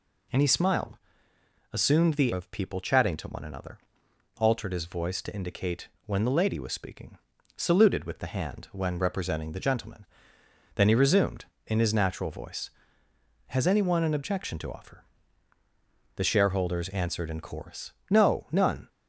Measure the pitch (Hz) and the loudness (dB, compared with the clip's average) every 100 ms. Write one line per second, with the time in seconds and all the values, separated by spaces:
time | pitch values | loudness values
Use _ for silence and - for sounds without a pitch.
0 | _ _ _ 131 143 - 185 139 - - | _ _ _ 2 2 2 2 2 -2 -12
1 | _ _ _ _ _ _ _ 101 - 156 | _ _ _ _ _ _ _ -4 4 4
2 | 170 151 127 92 - - 92 92 - 135 | 4 4 2 0 -6 -6 -4 -4 2 2
3 | 90 78 - - 78 69 - - _ _ | 4 -2 -6 -10 -8 -10 -12 -16 _ _
4 | _ _ _ - 110 113 98 90 80 90 | _ _ _ 0 2 2 -2 -4 -4 -4
5 | 85 92 - 104 90 - 92 85 - _ | -2 -4 -6 -6 -6 -4 -4 -4 -10 _
6 | - 98 117 143 190 78 64 - - - | -2 0 2 2 0 -2 -6 -8 -10 -14
7 | - - _ _ _ - - 180 214 90 | -18 -18 _ _ _ -8 0 4 4 4
8 | 82 - 85 98 76 - - 98 92 87 | -4 -8 -6 -4 -4 -6 -12 -4 -2 0
9 | 90 - 90 80 78 85 139 127 104 - | 0 0 -2 -2 -4 -2 -2 -2 -6 -16
10 | - _ _ _ _ _ _ - 104 113 | -20 _ _ _ _ _ _ 2 4 6
11 | 135 190 95 107 - _ - 110 110 107 | 6 4 2 -4 -16 _ -2 2 4 4
12 | 95 - 85 82 58 - - _ _ _ | 2 0 -6 -6 -10 -10 -12 _ _ _
13 | _ _ _ _ _ 131 143 208 185 170 | _ _ _ _ _ 0 2 2 2 2
14 | 160 151 - 196 - - 65 - - - | 2 -2 -2 -4 -4 -8 -8 -10 -14 -20
15 | _ _ _ _ _ _ _ _ _ _ | _ _ _ _ _ _ _ _ _ _
16 | _ - 95 107 101 95 90 87 85 98 | _ -4 0 4 2 2 0 -2 -2 -2
17 | 87 - 80 80 - 78 - - - _ | -2 -4 -4 -6 -8 -10 -10 -14 -16 _
18 | _ 214 180 87 - 180 170 71 - _ | _ 4 4 2 -2 0 0 -2 -12 _